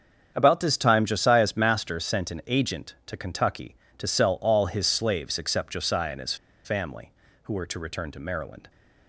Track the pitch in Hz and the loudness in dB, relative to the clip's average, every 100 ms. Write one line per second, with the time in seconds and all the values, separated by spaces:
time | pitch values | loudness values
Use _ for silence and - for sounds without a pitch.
0 | _ _ _ - 139 170 165 - 123 110 | _ _ _ 4 4 6 0 2 4 4
1 | 110 104 127 120 104 - 110 110 - 82 | 4 2 6 6 4 2 2 2 -2 -6
2 | - 104 87 82 - 131 123 82 - - | -2 -4 -4 -8 -2 0 0 -4 -10 -20
3 | - 101 92 - 113 - 58 - _ - | -16 -10 -8 0 -2 -2 -16 -18 _ -10
4 | 98 - 107 90 110 107 92 104 90 - | -4 2 2 2 2 4 2 -2 -2 0
5 | 113 90 67 - 80 - - 87 - 92 | 0 -2 -4 -6 -2 -4 -4 -6 -2 -2
6 | 80 67 65 - _ _ - 104 85 57 | -2 -6 -8 -8 _ _ -4 -4 -4 -10
7 | 60 _ _ _ - 101 85 90 80 - | -16 _ _ _ -8 -6 -6 -8 -8 -6
8 | 80 69 78 85 64 53 - _ _ _ | -8 -8 -6 -6 -8 -14 -20 _ _ _